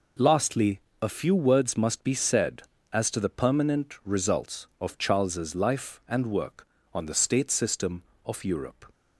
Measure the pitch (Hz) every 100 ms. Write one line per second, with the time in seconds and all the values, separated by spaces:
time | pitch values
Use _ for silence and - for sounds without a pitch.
0 | _ - 135 156 - 120 104 101 _ _
1 | 107 - 160 190 131 131 131 - 113 -
2 | 131 135 - 113 78 60 - _ _ 110
3 | 113 113 101 - 127 147 147 147 143 -
4 | 95 98 92 80 57 - - _ 92 -
5 | - 101 98 85 80 90 104 135 - -
6 | - 123 120 98 76 - - _ _ 92
7 | 78 76 - 123 143 - 113 - 92 87
8 | _ _ - - 98 80 64 _ - _
9 | _